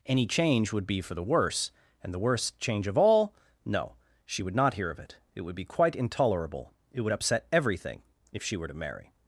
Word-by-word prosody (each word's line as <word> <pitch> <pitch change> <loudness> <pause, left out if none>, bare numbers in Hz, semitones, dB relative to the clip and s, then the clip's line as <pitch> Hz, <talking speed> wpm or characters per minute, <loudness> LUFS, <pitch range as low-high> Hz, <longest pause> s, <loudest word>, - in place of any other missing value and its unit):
Any 130 -2 +3
change 120 -7 +2
would 105 -4 -3
be 100 -2 -1
for 90 - -9
the 85 - -6
worse; - - +2 0.3
and 90 - -8
the 90 - -6
worst 120 +2 0
change 105 -4 -2
of 100 - -4
all... 215 0 +7 0.3
no, - - -3 0.3
she - - -4
would 95 +3 -6
not 135 +1 +4
hear 100 -4 -3
of 80 - -9
it; - - -17 0.2
it - - -9
would 85 +1 -9
be 95 0 -8
quite 170 -1 +2
intolerable, 80 - -1 0.2
it 120 - -5
would 110 -2 0
upset 105 - +1
everything, - - 0 0.3
if - - -9
she - - -2
were 80 - -7
to 75 - -13
marry. 80 +2 -9
105 Hz, 220 wpm, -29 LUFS, 90-130 Hz, 0.3 s, all